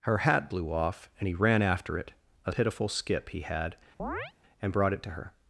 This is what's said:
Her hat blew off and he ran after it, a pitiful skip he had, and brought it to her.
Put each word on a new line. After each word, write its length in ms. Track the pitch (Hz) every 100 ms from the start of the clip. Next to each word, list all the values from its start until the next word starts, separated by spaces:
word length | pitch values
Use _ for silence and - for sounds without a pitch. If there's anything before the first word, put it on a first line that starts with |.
Her 180 | - 107
hat 300 | 147 147 -
blew 220 | 92 80
off 380 | 80 82 - - _
and 80 | 95
he 60 |
ran 280 | 87 110 110
after 360 | 101 92 - 82
it, 160 | - - _ _
a 80 | -
pitiful 380 | - 113 - 104
skip 400 | - - 87 -
he 120 | 92
had, 360 | 76 80 82 - - - 233 381 640 _ _ _
and 100 | 98
brought 220 | 98 98
it 80 | 98
to 80 | 101
her. 220 | 78 - _